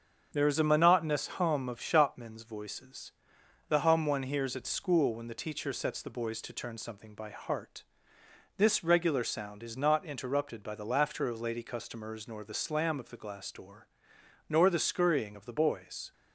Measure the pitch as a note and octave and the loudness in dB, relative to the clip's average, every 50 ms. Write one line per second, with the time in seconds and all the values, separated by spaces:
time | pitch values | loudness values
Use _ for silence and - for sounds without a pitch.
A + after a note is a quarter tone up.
0 | _ _ _ _ _ _ - D3 D3 D3 C#3 D3+ D3+ D3+ D3+ D3+ E3 F3 F3+ E3+ | _ _ _ _ _ _ 0 2 2 4 4 4 4 4 6 8 8 8 8 6
1 | E3 D#3 D3+ C#3+ - - - - F#3 E3 D#3 C#3 C3 B2+ A#2+ - - - - D#3+ | 4 0 -2 -2 -2 -8 -2 0 0 2 2 0 -2 -4 -6 -6 -4 4 6 6
2 | D3 - - - A#2+ A2+ A2 A2 A2+ A2+ A2+ G#2 G#2 G2+ - - - C3 - - | 6 6 2 -10 -12 -12 -12 -14 -12 -10 -8 -8 -8 -8 -10 -12 -14 -16 -16 -16
3 | - - _ _ _ _ _ _ _ _ _ _ _ _ D#3 D3 C#3+ D#3+ D#3+ E3 | -16 -16 _ _ _ _ _ _ _ _ _ _ _ _ 0 2 4 4 4 4
4 | D#3 D3+ C#3+ C3+ C3 C3 C#3+ C#3+ C3+ C3 - C3 - - - - - - F3+ E3+ | 4 0 0 0 -2 -2 -2 -2 -2 -2 -4 -6 -6 -6 -8 -6 0 4 4 4
5 | D3 B2 A2+ A#2 A#2 A#2 A#2 - - D#3+ D3+ - - C#3+ B2 - - C3 - - | 4 4 2 -2 -6 -8 -8 -6 -6 -6 -6 -4 -4 -4 -4 -2 -4 -4 -4 -4
6 | - B2+ A#2 B2 A#2 A2+ A2+ - - - B2+ - - A#2+ A2+ A2+ - - G#2+ - | -10 -8 -4 -2 -2 -2 -4 -6 -8 -10 -10 -8 -8 -8 -8 -8 -10 -10 -10 -12
7 | - G#2+ G#2+ G#2+ G#2+ G#2+ - - - - D3+ A2+ G#2+ _ _ - - _ _ _ | -14 -16 -12 -10 -10 -10 -10 -10 -4 -2 -2 -2 -4 _ _ -18 -18 _ _ _
8 | _ _ _ _ - - - - _ _ _ - G3 A3 - - - E3 F3 F3 | _ _ _ _ -20 -20 -20 -20 _ _ _ 4 4 4 4 2 4 4 4 6
9 | E3 E3+ D3 B2+ A2+ - - A2 G#2 G#2 G#2 G#2 A#2+ A#2 A2+ C3 C#3 D3+ D#3 D#3 | 6 2 2 2 0 -2 -4 -6 -8 -8 -10 -10 -10 -8 -4 0 4 4 4 4
10 | F#3+ E3 C#3+ B2+ - B2 C3+ C#3+ D3 - A#2+ G#2+ G2+ G#2+ G#2+ G#2 G#2 G#2+ B2 C#3 | 2 -6 -8 -6 -4 0 0 0 0 -2 -10 -10 -8 -8 -8 -6 -2 0 2 2
11 | D3 - - - D3 B2 A#2 A2+ A#2 A#2 A#2 A#2 A#2 - - A#2 - - - A#2 | 2 2 2 -2 -2 -2 0 -2 -2 -4 -4 -4 -6 -6 -6 -6 -6 -8 -10 -8
12 | G#2+ A2 A2 A2 G#2 A#2+ A2+ G#2+ G#2 G#2 G#2 - - - D3+ D3+ D#3+ E3 D#3 C#3 | -8 -8 -8 -8 -8 -10 -10 -10 -8 -8 -6 -6 -4 -2 -2 0 0 0 -2 -4
13 | A#2 - - - - G#2+ G2+ G2+ - - - - F#2+ F#2 G2+ G#2+ - _ _ _ | -6 -10 -12 -10 -8 -8 -8 -8 -10 -12 -12 -12 -14 -14 -18 -20 -20 _ _ _
14 | _ _ - - - - _ _ _ _ D3+ D#3+ F3 F#3+ F3 D#3+ - - - - | _ _ -20 -20 -20 -20 _ _ _ _ 4 4 6 6 4 2 -2 -2 0 2
15 | F3+ F3 D#3+ C#3 A2 G#2 G#2 G#2 - - A2+ C#3+ D#3+ D3+ A2 F#2 F#2 - - - | 2 4 4 2 0 -2 -8 -12 -12 -6 0 2 2 2 2 -2 -10 -14 -14 -14
16 | - - _ _ _ _ | -14 -14 _ _ _ _